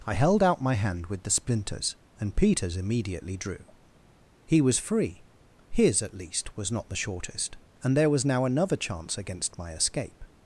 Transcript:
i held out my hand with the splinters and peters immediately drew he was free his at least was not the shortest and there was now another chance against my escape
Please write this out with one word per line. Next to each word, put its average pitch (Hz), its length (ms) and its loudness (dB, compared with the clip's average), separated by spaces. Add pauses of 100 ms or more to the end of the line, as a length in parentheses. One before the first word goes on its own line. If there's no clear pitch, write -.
i 107 100 -2
held 165 260 4
out 180 200 4
my 131 120 2
hand 92 340 -2
with 95 160 -6
the - 60 -6
splinters - 640 -2 (240)
and 104 160 -4
peters 175 400 4
immediately 95 640 -4
drew 92 260 -10 (840)
he 160 140 4
was 131 200 4
free 180 460 -4 (440)
his 185 320 4
at 107 120 -8
least - 440 -8
was 101 140 -4
not 113 180 -4
the 98 60 -8
shortest - 640 -8 (260)
and 131 120 4
there 151 140 6
was 143 160 2
now 131 200 2
another 131 320 0
chance 85 420 -8
against 90 400 -6
my 85 140 -10
escape - 520 -4 (200)